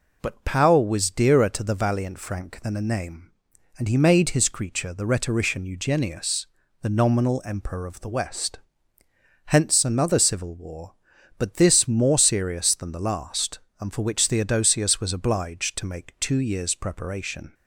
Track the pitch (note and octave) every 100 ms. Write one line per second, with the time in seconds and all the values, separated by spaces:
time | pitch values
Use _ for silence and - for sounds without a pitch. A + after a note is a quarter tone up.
0 | _ _ A#2 - - C3+ D3+ E3 G#2+ G#2+
1 | F#2+ - B2 C#3+ G#2+ - G#2+ G2+ G#2+ G2+
2 | F#2+ F#2 - F#2 F2+ - A2 G#2 G#2+ A2
3 | E2+ E2 F2+ _ _ _ _ - A2+ B2+
4 | D#3+ F3 D#3+ C3+ - - F#2+ - F2+ F2+
5 | G#2 B2 - A2+ A2 F#2 F#2 F#2 - D3
6 | A2 E2 - - - _ _ _ A2 G#2
7 | A#2+ A#2+ B2 B2+ - G#2 - F#2 F2+ -
8 | A2 B2 G2+ - - - _ _ _ _
9 | _ _ _ _ - D3+ D#3 - B2+ A#2
10 | E3 F3 - F#2+ F2+ E2+ F2 D#2+ E2+ _
11 | _ _ _ _ G#2+ - F3 - - A2+
12 | B2 D3 - G#2 F#2 E2+ - - F2 E2
13 | G#2 F#2+ - - - - _ _ G2+ -
14 | A2 A2 - A#2 G#2+ A2+ A2 A#2 G#2 -
15 | F#2+ F#2 A#2+ G#2 E2+ E2+ - - F#2+ F2
16 | - _ - C3+ B2+ F#2+ F2 - G2+ -
17 | E2+ G2 - - - _